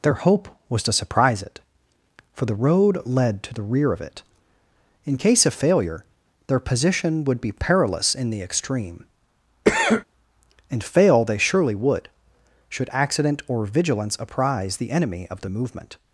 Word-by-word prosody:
Their 150 -1 +3
hope 190 +7 +2 0.2
was 115 -4 -2
to - - 0
surprise - - +2
it, - - -17 0.7
for - - -4
the 110 -4 -3
road 180 - +3
led 120 -5 0
to 115 - -10
the 115 - -8
rear 130 +7 0
of - - -9
it. - - -14 0.8
In 135 -2 -3
case 225 - +6
of - - +2
failure, 90 - 0 0.4
their 130 -1 +2
position 160 +5 0
would 130 -3 -1
be 115 -3 -4
perilous 175 - +2
in 130 -3 -4
the 105 -4 -6
extreme; 95 -1 -5 1.6
and 120 - -4
fail 175 - +5
they 110 -2 -2
surely 155 - +2
would, 130 +8 -1 0.6
should 130 -1 -5
accident 145 +2 0
or 115 -4 -2
vigilance 105 - -1
apprise 130 -8 -2
the 120 +1 -7
enemy 100 - -2
of 90 +2 -12
the 95 - -9
movement. 115 +6 -8
130 Hz, 155 wpm, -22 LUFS, 110-150 Hz, 1.6 s, case